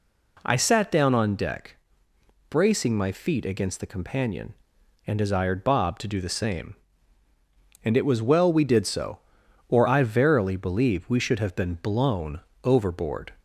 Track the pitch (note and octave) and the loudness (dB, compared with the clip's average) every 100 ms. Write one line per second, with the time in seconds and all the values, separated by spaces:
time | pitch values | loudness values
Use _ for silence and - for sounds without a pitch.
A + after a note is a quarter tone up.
0 | _ _ _ _ - B2+ - A3+ G3+ E3 | _ _ _ _ -2 0 2 2 2 2
1 | C#3 B2 G#2+ G2 E2+ G1+ - - _ _ | 4 4 2 0 -4 -6 -14 -20 _ _
2 | _ _ _ _ _ D3 G#3 G#3 B2 G#2+ | _ _ _ _ _ 2 2 2 0 0
3 | F#2+ - - A#2 F#2+ F#2+ F#2+ - - F#2 | 0 -2 -2 -2 -4 -4 -4 -4 -10 -8
4 | F2 C3+ B2 C#2+ A1 - _ _ _ _ | -6 -4 -2 -4 -10 -16 _ _ _ _
5 | - G#2+ G#2 G2 F#2 F#2+ C3 C3+ F2 - | -6 -2 0 2 0 0 0 2 0 -4
6 | G#2 G2 F2+ - A2 E2+ - - _ _ | -6 -6 -4 -4 -4 -4 -10 -18 _ _
7 | _ _ _ _ _ _ _ _ A2 A#2+ | _ _ _ _ _ _ _ _ 0 0
8 | C#3+ A#2 A2+ D#3+ F3+ D#3+ C#3 A#2 G2 - | 2 0 2 4 4 2 4 2 2 -6
9 | A1+ - _ _ _ _ _ B2 A#2 C#3 | -8 -12 _ _ _ _ _ 2 4 2
10 | B2 A2+ D3 C#3+ F#2+ F#2+ F#2+ F#2 C3 F2+ | 2 2 4 2 0 -2 -4 0 0 0
11 | - B2 - A2+ G#2 - F2+ E2+ G#2+ G#2+ | -2 -2 0 -2 -2 -2 -4 -4 -4 -2
12 | C#3 F#2+ D2+ D2 _ _ B2 C3 G2+ E2+ | -2 -2 -6 -10 _ _ 2 2 2 -4
13 | D#2+ A1+ - - | -6 -6 -12 -18